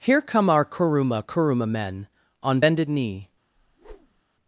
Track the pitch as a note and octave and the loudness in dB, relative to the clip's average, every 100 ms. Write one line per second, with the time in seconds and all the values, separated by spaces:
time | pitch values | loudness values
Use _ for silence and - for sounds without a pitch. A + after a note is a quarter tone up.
0 | - C#4 - A3+ G3 D3+ D3 - E3+ D3 | 2 2 2 0 4 2 0 -2 0 2
1 | C3 A2 - E3+ D#3 B2 A2+ A2 G2+ F#2+ | 0 -2 -4 -2 0 0 -2 -4 -6 -8
2 | G2 _ _ _ C3+ C3 D#3 D#3+ D3+ D3 | -14 _ _ _ -2 2 2 2 -2 -2
3 | A#2 F#2+ G2+ _ _ _ _ _ - - | -4 -6 -14 _ _ _ _ _ -20 -20
4 | _ _ _ _ | _ _ _ _